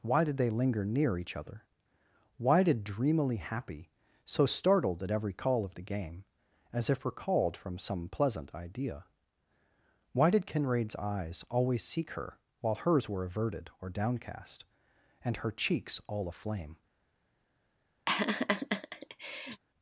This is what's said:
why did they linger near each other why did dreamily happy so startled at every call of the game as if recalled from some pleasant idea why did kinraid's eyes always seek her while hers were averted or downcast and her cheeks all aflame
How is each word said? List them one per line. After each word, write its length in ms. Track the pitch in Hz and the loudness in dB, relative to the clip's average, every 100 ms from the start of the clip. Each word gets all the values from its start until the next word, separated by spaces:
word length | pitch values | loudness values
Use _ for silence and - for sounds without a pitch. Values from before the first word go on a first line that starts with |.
why 220 | 113 139 | 2 2
did 140 | 156 139 | 2 2
they 120 | 123 | 2
linger 360 | 110 131 113 | 4 2 2
near 320 | 98 123 147 90 | 0 2 2 0
each 180 | 87 | -4
other 300 | - - 107 _ _ _ _ _ _ _ - | -8 -8 -12 _ _ _ _ _ _ _ -2
why 260 | 120 160 | 4 6
did 200 | 180 120 | 6 2
dreamily 540 | 101 101 139 160 139 113 | 0 0 2 4 2 0
happy 520 | - 113 - 76 - _ _ _ | -2 -6 -6 -12 -12 _ _ _
so 200 | - - | -4 2
startled 580 | 139 - 185 196 113 87 | 4 4 4 4 4 0
at 80 | - | 0
every 220 | 107 104 | 0 0
call 300 | 92 131 127 | -2 0 0
of 120 | 95 | 0
the 80 | - | -8
game 420 | 95 101 82 85 - _ _ _ _ | -6 -4 -4 -10 -16 _ _ _ _
as 160 | 120 117 | -2 2
if 160 | 135 | 0
recalled 500 | 131 - - 175 90 | -2 -4 0 2 2
from 220 | - 92 90 | -2 -8 -6
some 320 | - 92 85 | -4 -4 -4
pleasant 460 | - 143 82 69 | 0 0 0 -8
idea 500 | 82 87 110 131 73 - _ _ _ _ _ _ _ _ _ _ | -10 -10 -6 -6 -6 -14 _ _ _ _ _ _ _ _ _ _
why 160 | 123 160 | 4 6
did 160 | 208 - | 6 2
kinraid's 480 | 156 139 120 110 | 0 2 2 0
eyes 500 | - 104 101 82 87 - | -2 -2 -2 -2 -6 0
always 320 | 120 127 123 | 2 2 0
seek 280 | - - 160 | 0 -4 -4
her 280 | - 64 - _ _ | -8 -8 -12 _ _
while 140 | 110 | -2
hers 320 | 107 170 156 - | 2 4 4 4
were 180 | 98 | -4
averted 440 | 92 98 113 85 85 _ | -2 -2 -2 -2 -10 _
or 100 | 92 | -8
downcast 760 | 95 110 123 - - - - - _ _ _ _ _ | -2 0 0 -6 -12 -14 -16 -18 _ _ _ _ _
and 140 | 123 110 | -4 -2
her 140 | 117 | -2
cheeks 500 | 104 - 156 - - - | -2 0 0 -2 -10 -6
all 200 | 104 87 | -4 -4
aflame 500 | - 107 104 73 80 _ _ _ _ _ _ _ _ _ _ _ _ - - 220 208 254 202 - 202 - - - - - - - - _ _ | -4 -4 -4 -6 -14 _ _ _ _ _ _ _ _ _ _ _ _ -2 0 0 0 0 0 -2 -6 -6 -16 -16 -14 -12 -10 -12 -14 _ _